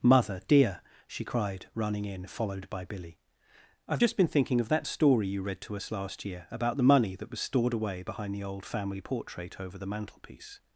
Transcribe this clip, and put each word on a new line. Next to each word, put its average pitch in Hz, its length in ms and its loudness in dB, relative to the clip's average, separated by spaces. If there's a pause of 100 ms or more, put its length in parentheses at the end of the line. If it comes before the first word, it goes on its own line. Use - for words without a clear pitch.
"Mother, 120 440 4
dear!" 131 340 6 (260)
she - 160 -10
cried, 101 520 -4
running 104 300 -2
in, 95 200 -6
followed 98 460 -6
by 92 140 -6
Billy, 87 340 -12 (680)
"I've 143 120 -2
just 160 200 0
been 180 120 4
thinking 127 320 2
of 113 80 -2
that 156 180 0
story 123 400 4
you 98 160 -2
read 95 200 -4
to 107 120 -6
us - 160 -8
last 98 340 -6
year 90 280 -8
about 120 240 -2
the 127 120 6
money 113 280 6
that - 140 -12
was - 100 -8
stored 120 320 2
away 104 300 -2
behind 101 300 -4
the 101 100 -4
old 98 220 -6
family 98 360 -4
portrait 98 600 -8
over 92 200 -8
the 95 80 -6
mantelpiece. - 720 -10 (160)